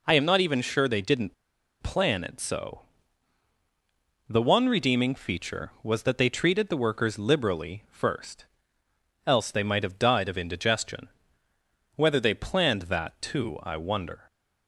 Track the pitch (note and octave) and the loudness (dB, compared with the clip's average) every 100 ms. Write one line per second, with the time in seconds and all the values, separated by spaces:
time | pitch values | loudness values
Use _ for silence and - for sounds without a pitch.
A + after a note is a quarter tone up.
0 | - D#3 D3+ F#3+ F3+ C3 - - C3+ G#2+ | 4 4 6 2 4 0 0 0 2 0
1 | F#2 C#3 G2 _ _ _ _ _ - F#3+ | 0 0 0 _ _ _ _ _ -6 0
2 | F#3 E3 - - - - - - _ _ | 0 0 -4 -10 -6 -6 -6 -14 _ _
3 | _ _ _ _ _ _ _ _ _ _ | _ _ _ _ _ _ _ _ _ _
4 | _ _ _ A2+ A#2+ G#3 B3+ A3 C3+ B2 | _ _ _ 2 4 4 4 2 2 2
5 | B2+ C3+ - F2+ - - E2 - G#2+ A2 | 0 -2 -4 -6 -6 -8 -10 -10 -4 0
6 | - B2+ B2 - E3+ F#3 G#3 D#3 A#2 G#2+ | 0 2 0 2 0 0 -2 0 -2 0
7 | A2+ G#2 G#2 D3+ A2 E2+ D#2+ F#2+ _ - | -2 -2 0 2 2 -2 -6 -12 _ -4
8 | A2+ - - - - _ _ _ _ _ | -2 -2 -12 -20 -20 _ _ _ _ _
9 | _ _ - B2 - G#2+ G2+ G#2 G2+ F#2+ | _ _ 0 0 0 -4 0 0 -2 0
10 | A#2+ A#2+ F#2+ F#2 E2+ E2+ A2+ A2+ - - | 2 2 0 -4 -6 -2 0 0 -4 -12
11 | - _ _ _ _ _ _ _ _ - | -16 _ _ _ _ _ _ _ _ 0
12 | D#3 C#3+ A2+ G2 - F#3 E3 G#2 F2 F2 | 2 4 2 0 -2 0 2 0 -2 -2
13 | E2 _ - D3+ A#2 D2+ - D#2+ E2+ G#2 | -2 _ -6 -4 -4 -6 -8 -6 -4 -4
14 | E2+ - - _ _ _ | -4 -12 -20 _ _ _